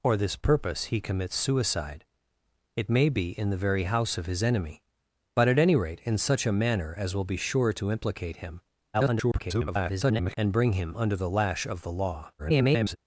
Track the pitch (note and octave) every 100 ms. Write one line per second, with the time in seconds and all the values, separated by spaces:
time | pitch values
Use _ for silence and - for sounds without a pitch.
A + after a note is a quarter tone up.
0 | C3 G#2+ G2+ - - D3 F2+ E2 - A2
1 | - G2 F#2 - - C3+ A2+ E2+ D2 C#2+
2 | _ _ _ _ _ _ _ - G#2+ A#2
3 | D3+ A#2 F2 - G2+ F#2+ G2 G2 F2+ A#2
4 | A2+ - F2 F2+ A2+ A#2+ D#2 D#2 _ _
5 | _ _ _ - A#2+ C3 F3 D3 E2 E2+
6 | - G#2+ - C3+ A#2 G2+ A#2 A2 D#2 D#2+
7 | F#2+ G2 F#2+ F#2+ - C3 A#2 G#2 G2+ A2
8 | A2 - F2 - F2 E2+ _ _ _ -
9 | C3 A2 B2 A2+ F#2 G#2 A2 F#2+ F2 F#2+
10 | C3+ A2 F2+ G2+ G#2 G#2+ B2 G2 E2+ F#2
11 | A2 G2 F#2 G2+ G2+ F2 - F#2+ F2 F2
12 | F#2+ D2+ - _ D2+ D3+ B2+ C#3 G#2+ -